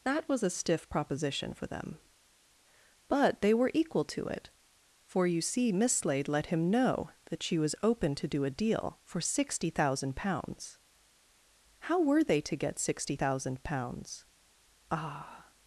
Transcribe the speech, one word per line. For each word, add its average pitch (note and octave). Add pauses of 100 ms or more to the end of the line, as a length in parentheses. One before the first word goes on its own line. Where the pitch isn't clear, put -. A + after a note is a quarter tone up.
That C4
was C4+
a F#3
stiff -
proposition D3
for -
them. - (1080)
But C4+
they G#3
were A#3+
equal D#4
to -
it. - (560)
For F3+
you E3+
see B3
Miss G#3
Slade C#3+
let D3
him E3+
know A3 (160)
that -
she -
was D3+
open G3+
to E3+
do C#3+
a C#3
deal G#3
for -
sixty -
thousand C3+
pounds! - (1040)
How F4
were D4+
they E3
to -
get -
sixty -
thousand C3+
pounds? B2+ (640)
Ah! D3+ (200)